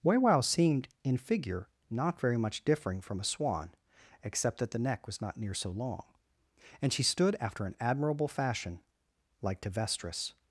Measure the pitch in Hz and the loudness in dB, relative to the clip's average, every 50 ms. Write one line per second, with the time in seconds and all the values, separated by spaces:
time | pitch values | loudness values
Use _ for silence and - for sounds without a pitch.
0 | - 170 214 254 262 233 185 139 123 - - - 170 165 147 131 - - _ _ | 4 6 4 6 6 6 6 6 4 2 4 6 6 6 6 4 0 -4 _ _
1 | _ 135 127 127 - - 220 208 147 - 92 90 98 _ _ _ _ _ 113 117 | _ 0 0 0 0 -2 -2 -2 0 -4 -4 -6 -6 _ _ _ _ _ -4 0
2 | 143 180 175 - - 123 120 117 110 107 - - _ 143 151 - - - 95 95 | 0 0 0 0 0 2 2 2 0 0 -2 -2 _ 2 2 2 2 -4 -4 -4
3 | - - 104 95 104 - - - 151 135 95 78 76 85 - _ _ _ _ - | -6 -6 -6 -4 -4 -4 -4 -2 0 0 0 -2 -4 -8 -14 _ _ _ _ -20
4 | - - - _ - 104 - - - 120 - - 123 - - 117 120 135 123 - | -20 -20 -20 _ -10 -6 -4 0 0 0 0 0 -6 -4 -2 -2 0 0 -2 -4
5 | - - 104 - 113 101 - - 110 98 98 - - 98 90 104 123 131 101 - | -6 -12 -8 -6 -6 -6 -6 -6 -6 -6 -6 -6 -6 -6 -6 -4 -6 -6 -8 -10
6 | - _ _ _ _ _ _ _ _ _ _ _ - - - - - 135 - - | -12 _ _ _ _ _ _ _ _ _ _ _ -20 -20 -8 -2 -2 -2 0 0
7 | 127 - - - 180 196 202 - - 110 - - 104 92 - _ 120 120 127 139 | 0 0 2 2 2 2 2 0 -4 -6 -4 -4 -6 -6 -6 _ 0 0 0 2
8 | 147 151 151 147 151 139 - - 135 131 113 - - 90 87 87 _ _ _ _ | 0 0 0 0 -2 -2 0 -2 0 0 -2 -2 -6 -8 -8 -10 _ _ _ _
9 | _ _ _ _ _ _ _ _ - 98 95 - - 104 92 110 110 - - - | _ _ _ _ _ _ _ _ -2 -2 -2 -2 -6 -4 -2 -2 -2 -2 -4 -6
10 | - 85 - - - - - _ _ _ | -6 -8 -8 -8 -8 -10 -12 _ _ _